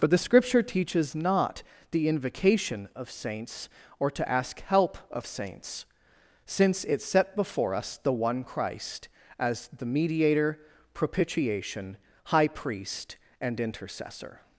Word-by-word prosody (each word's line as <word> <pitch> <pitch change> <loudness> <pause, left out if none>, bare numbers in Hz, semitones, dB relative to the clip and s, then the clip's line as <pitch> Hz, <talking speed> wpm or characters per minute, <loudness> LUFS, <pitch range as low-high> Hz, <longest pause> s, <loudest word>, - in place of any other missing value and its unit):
But 150 - +5
the 180 - +7
Scripture 250 +4 +6
teaches 170 -8 0
not 180 +4 +1 0.3
the 160 -2 +2
invocation 150 - +2
of 130 0 -10
saints 110 0 -7 0.3
or 140 - +2
to - - -3
ask 125 0 -1
help 195 -2 +4
of - - -6
saints, - - -8 0.6
since 195 -1 +3
it - - 0
set 190 0 +3
before 205 -1 0
us - - -5
the 135 - +2
one 120 +2 -1
Christ - - -6 0.3
as 120 -1 -2
the 125 - -7
Mediator, 155 +1 +3 0.3
Propitiation, 110 - -2 0.3
High 155 -1 +5
Priest, 110 -11 -7 0.2
and 120 -2 -3
Intercessor. 110 -4 -8
150 Hz, 130 wpm, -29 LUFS, 120-185 Hz, 0.6 s, the